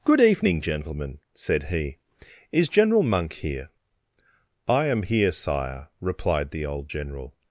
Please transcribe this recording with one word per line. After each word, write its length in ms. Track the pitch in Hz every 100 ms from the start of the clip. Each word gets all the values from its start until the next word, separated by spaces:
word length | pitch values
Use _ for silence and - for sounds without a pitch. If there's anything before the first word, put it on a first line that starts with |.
"Good 180 | - 294
evening, 400 | 226 202 104 82
gentlemen," 580 | 82 76 73 73 69 69 _
said 300 | - - 78
he. 320 | - 85 73 - _ _ - - _
"Is 160 | 160 165
General 340 | 202 214 220
Monk 300 | 143 95 82
here?" 360 | - 82 67 67 _ _ _ _ _ _ _ _ _ -
"I 200 | 127 151
am 160 | 113
here, 320 | 92 113 98
sire," 560 | - - 71 65 65 67 _
replied 520 | 90 - 95 78 73
the 140 | 82 73
old 240 | 71 71
general. 480 | 78 71 69 64 _ _